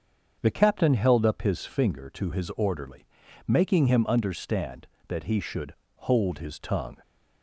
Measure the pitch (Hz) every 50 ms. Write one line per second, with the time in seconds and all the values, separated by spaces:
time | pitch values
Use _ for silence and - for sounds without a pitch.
0 | _ _ _ _ _ _ _ _ - 113 - - 214 214 208 - 175 151 135 104
1 | 110 131 127 117 110 110 104 - - 107 92 - - - - - 131 104 82 -
2 | 67 69 _ - 101 85 78 95 90 85 - - 107 101 90 71 69 65 67 -
3 | - _ _ _ _ - - - - - 110 151 190 - 196 170 143 123 127 117
4 | 110 107 117 120 101 98 90 - - - 113 98 82 67 64 - - _ _ _
5 | _ - 95 82 80 - 107 104 - - - 85 76 76 - _ _ _ _ _
6 | - - 127 117 101 92 85 - 80 76 73 - - - 104 85 64 58 60 -
7 | _ _ _ _ _ _ _ _